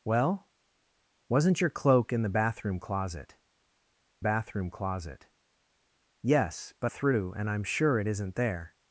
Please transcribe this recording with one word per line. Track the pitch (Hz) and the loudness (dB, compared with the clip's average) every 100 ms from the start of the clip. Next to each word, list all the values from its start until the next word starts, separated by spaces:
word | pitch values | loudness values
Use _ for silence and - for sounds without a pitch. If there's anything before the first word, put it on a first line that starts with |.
"Well?" | - 117 139 190 _ _ _ _ _ _ _ _ _ | 2 2 2 -2 _ _ _ _ _ _ _ _ _
"Wasn't | 131 170 180 | 2 4 2
your | 170 | 0
Cloak | - 143 127 117 | 2 6 6 4
in | 117 | 0
the | 107 | 0
bathroom | 107 110 - 104 90 | 2 0 0 -4 -4
closet | - 98 95 85 - - _ _ _ _ _ _ _ _ | -4 -4 -4 -8 -14 -20 _ _ _ _ _ _ _ _
bathroom | 107 110 110 104 90 | 0 0 -2 -4 -6
closet?" | - 95 92 82 67 - _ _ _ _ _ _ _ _ _ | -4 -4 -4 -8 -14 -20 _ _ _ _ _ _ _ _ _
"Yes, | 117 143 90 - - _ | 2 2 2 -6 -16 _
but | 120 | -6
Through | - 139 120 92 | 0 0 2 -2
and | 101 107 | -4 -4
I'm | 104 | -2
sure | 104 - 156 120 | -4 0 0 2
it | 104 | 0
isn't | 104 98 107 | -2 -4 -2
there." | 120 87 82 _ _ | -2 -2 -8 _ _